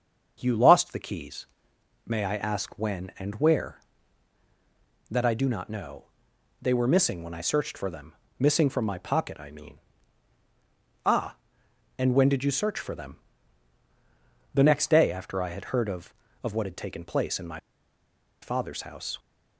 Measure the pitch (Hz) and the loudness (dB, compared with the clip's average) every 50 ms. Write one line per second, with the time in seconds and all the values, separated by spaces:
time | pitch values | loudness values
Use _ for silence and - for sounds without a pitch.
0 | _ _ _ _ _ _ _ - - 123 120 110 120 143 175 - - - - 104 | _ _ _ _ _ _ _ -4 -2 -2 2 6 10 10 10 10 8 -4 -6 -10
1 | - - 104 82 71 69 - - - _ _ _ _ _ _ _ _ _ _ _ | -6 -6 -6 -6 -6 -10 -14 -16 -18 _ _ _ _ _ _ _ _ _ _ _
2 | _ - 113 110 104 95 104 104 - 107 107 101 - - - - 107 107 101 90 | _ -4 -2 -2 0 -2 -2 -2 -2 -2 -2 -2 -4 -8 -6 -4 -2 -2 -2 -4
3 | 92 92 - - 95 101 101 101 143 160 160 110 - 65 - - _ _ _ _ | -6 -10 -8 -8 -6 -6 -2 2 4 4 4 2 0 -6 -12 -18 _ _ _ _
4 | _ _ _ _ _ _ _ _ _ _ _ _ _ _ _ _ _ _ _ _ | _ _ _ _ _ _ _ _ _ _ _ _ _ _ _ _ _ _ _ _
5 | _ _ 110 123 117 120 117 110 135 131 117 92 92 - 107 104 85 71 71 - | _ _ -2 0 2 2 0 0 0 -2 -2 -4 -4 -6 -8 -8 -8 -10 -12 -16
6 | - _ _ _ _ _ _ _ _ _ _ _ - 127 127 120 120 123 156 190 | -18 _ _ _ _ _ _ _ _ _ _ _ -2 0 0 2 2 2 2 2
7 | - - 101 87 82 85 85 80 - - - 147 143 - - - 98 95 85 76 | 2 0 -4 -6 -8 -10 -10 -6 -4 0 0 0 0 -2 -8 -6 -6 -6 -6 -8
8 | 71 78 - _ _ _ _ _ 127 147 - - 156 135 - 131 113 104 95 92 | -14 -16 -20 _ _ _ _ _ 0 2 4 4 2 2 2 0 -2 -2 -4 -6
9 | - - 139 160 - - - - 73 71 76 76 73 69 69 - _ _ _ _ | -4 -2 -2 -2 -2 -4 -12 -12 -14 -14 -14 -14 -16 -16 -18 -20 _ _ _ _
10 | _ _ _ _ _ _ _ _ _ _ _ _ _ _ _ _ _ _ _ _ | _ _ _ _ _ _ _ _ _ _ _ _ _ _ _ _ _ _ _ _
11 | _ 190 220 208 - - - _ _ _ _ _ _ _ _ _ _ _ _ - | _ 2 2 2 0 -6 -12 _ _ _ _ _ _ _ _ _ _ _ _ 0
12 | 131 131 123 135 135 139 139 127 135 143 135 - - 214 202 - - - 85 76 | 0 4 4 4 4 4 2 2 0 -2 -2 0 -4 -4 -4 -6 -8 -8 -8 -8
13 | 73 67 69 - _ _ _ _ _ _ _ _ _ _ _ _ _ _ _ _ | -10 -14 -14 -18 _ _ _ _ _ _ _ _ _ _ _ _ _ _ _ _
14 | _ _ _ _ _ _ _ _ _ _ - 139 135 151 147 - - - 151 160 | _ _ _ _ _ _ _ _ _ _ 2 4 6 6 4 2 2 4 6 6
15 | 143 90 87 92 92 - - 95 90 90 85 95 - - - 127 113 104 92 90 | 6 4 0 -6 -8 -6 -4 -4 -4 -4 -6 -8 -6 -2 -2 0 0 0 -4 -6
16 | 85 - _ _ _ _ _ _ - 113 98 113 107 98 82 - - 95 - - | -10 -16 _ _ _ _ _ _ -8 -4 -2 -2 -4 -4 -6 -8 -10 -10 -8 -10
17 | 85 - - 143 104 73 - - 90 85 73 - _ _ _ _ _ _ _ _ | -12 -4 -2 -2 -2 -2 -6 -8 -8 -10 -10 -12 _ _ _ _ _ _ _ _
18 | _ _ _ _ _ _ _ _ - - 123 127 104 82 71 - - 78 - - | _ _ _ _ _ _ _ _ -8 -4 -4 -4 -4 -4 -8 -10 -12 -12 -14 -12
19 | - - - - _ _ _ _ _ _ _ | -12 -12 -12 -12 _ _ _ _ _ _ _